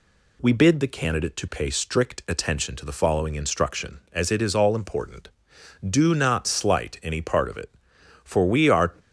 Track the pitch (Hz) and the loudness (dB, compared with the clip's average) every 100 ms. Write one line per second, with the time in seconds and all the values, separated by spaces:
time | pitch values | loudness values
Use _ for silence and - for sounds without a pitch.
0 | _ _ _ _ 123 113 160 156 135 - | _ _ _ _ 0 6 6 6 -2 -2
1 | 80 80 69 - - - 73 - - 127 | -2 0 -2 -6 -10 -6 -4 -4 -2 0
2 | 127 - - 87 - 76 - - 73 - | 0 -6 -6 -4 -2 -4 -6 -8 -12 -2
3 | 82 78 78 76 71 - 78 - - - | 0 0 -2 -4 -6 -2 -2 -4 -12 -16
4 | _ 87 87 107 110 107 104 113 98 71 | _ -6 -2 0 0 2 2 0 -4 -6
5 | 58 62 - _ _ - - - 95 131 | -8 -14 -20 _ _ -20 -20 -10 -2 2
6 | 165 160 135 120 - - 104 80 58 - | 2 2 2 0 -2 -2 0 0 -2 -12
7 | 82 80 80 85 64 50 - _ _ _ | -6 -6 0 0 0 -6 -14 _ _ _
8 | - - - 104 90 123 151 90 85 - | -20 -20 -4 0 2 4 4 4 2 -2
9 | _ | _